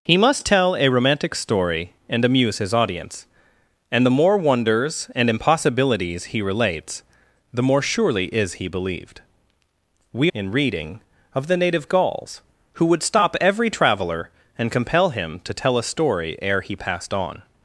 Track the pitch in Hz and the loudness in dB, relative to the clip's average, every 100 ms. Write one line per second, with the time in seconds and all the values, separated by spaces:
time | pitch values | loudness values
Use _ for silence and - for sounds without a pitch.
0 | - 175 233 285 - 202 185 180 135 127 | 4 4 4 2 2 4 4 2 2 4
1 | 131 147 170 - - 101 90 82 87 _ | 2 0 -2 -6 -2 0 2 -2 -6 _
2 | - 117 123 131 117 - 101 117 107 85 | -4 0 2 4 2 -2 -2 0 0 -4
3 | 80 - - _ _ _ _ _ _ 120 | -10 -16 -20 _ _ _ _ _ _ 2
4 | 127 131 175 208 156 123 110 110 143 - | 4 4 4 4 2 2 2 0 -2 -6
5 | - 131 120 110 - 160 156 123 135 107 | -8 0 0 2 2 2 2 2 0 0
6 | 90 85 - 113 98 101 110 80 - - | -2 -6 -6 -4 -2 0 -2 -2 -10 -16
7 | _ _ _ _ _ 117 131 139 139 - | _ _ _ _ _ -2 2 2 0 0
8 | 208 104 92 110 98 - 92 90 92 87 | 0 0 -2 -2 -2 -4 -6 -4 -4 -6
9 | - - _ _ _ _ _ _ _ _ | -12 -20 _ _ _ _ _ _ _ _
10 | _ 113 165 110 98 120 139 87 78 107 | _ -2 -2 -2 -4 -2 -2 -2 -8 -12
11 | _ _ _ 135 147 180 180 170 139 185 | _ _ _ -8 -2 0 0 -2 0 0
12 | 156 - - - _ _ _ - 165 170 | 0 -4 -12 -20 _ _ _ -2 2 2
13 | - 175 170 - 180 202 233 - 139 101 | 2 2 2 2 0 2 -4 2 2 2
14 | 87 82 - _ _ - 117 127 113 165 | -2 -4 -8 _ _ -6 -2 -2 0 2
15 | 185 110 82 80 - 110 135 120 - - | 2 -2 -8 -10 -10 -2 0 0 -2 -2
16 | 156 92 82 - 98 98 - 98 - 90 | 0 0 -4 -6 -2 -2 -2 -8 -6 -8
17 | - 101 87 - _ _ | -6 -6 -6 -10 _ _